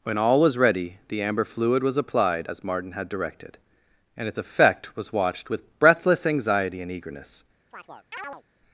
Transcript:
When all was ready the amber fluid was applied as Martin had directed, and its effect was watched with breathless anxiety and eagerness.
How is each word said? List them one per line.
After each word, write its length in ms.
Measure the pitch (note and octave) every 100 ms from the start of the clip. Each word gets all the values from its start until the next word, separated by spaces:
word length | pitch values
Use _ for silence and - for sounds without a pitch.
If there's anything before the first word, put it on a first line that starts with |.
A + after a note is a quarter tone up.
When 140 | A2+ G#2+
all 240 | A2 C3+
was 160 | D#3+ B2
ready 400 | B2 F#2 F2 F#2+ -
the 120 | G#2+
amber 240 | G#2 G#2+
fluid 380 | G#2+ - A#2 B2+
was 120 | C3+
applied 520 | C3 C3 B2+ G2 E2+ D#2+
as 160 | F2
Martin 300 | G2 F#2 F#2
had 160 | G2 F#2+
directed, 500 | G2 E2 - - - _ _ _ _ _ -
and 120 | A2
its 100 | G#2
effect 580 | - - C3 F#2 -
was 200 | - G#2
watched 360 | G#2+ F#2 - -
with 300 | A2 _ _
breathless 480 | D#3 E3 F#3 F3 E3
anxiety 540 | D3+ A2 G2+ F#2+ F#2
and 100 | F2+
eagerness. 540 | F2+ D#2+ C#2+ D2 - _ _ _ A3 - B2 _ A#4+ C#4 C4+ _ _ _